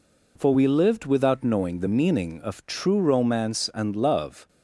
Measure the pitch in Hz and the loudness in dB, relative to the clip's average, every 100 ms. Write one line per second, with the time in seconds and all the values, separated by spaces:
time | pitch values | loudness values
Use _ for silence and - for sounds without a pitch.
0 | _ _ _ - 143 135 135 143 196 220 | _ _ _ -2 2 4 4 4 2 0
1 | 139 135 135 131 123 107 92 87 92 113 | -2 2 2 2 0 0 -2 -4 -2 0
2 | 170 139 85 80 107 - - - 180 202 | 2 0 -4 -8 -10 -12 -12 -4 0 2
3 | 170 131 120 117 110 110 - - 107 104 | 2 2 2 0 -2 -4 -6 -4 -4 -2
4 | 139 104 71 - - _ | 0 0 -4 -12 -20 _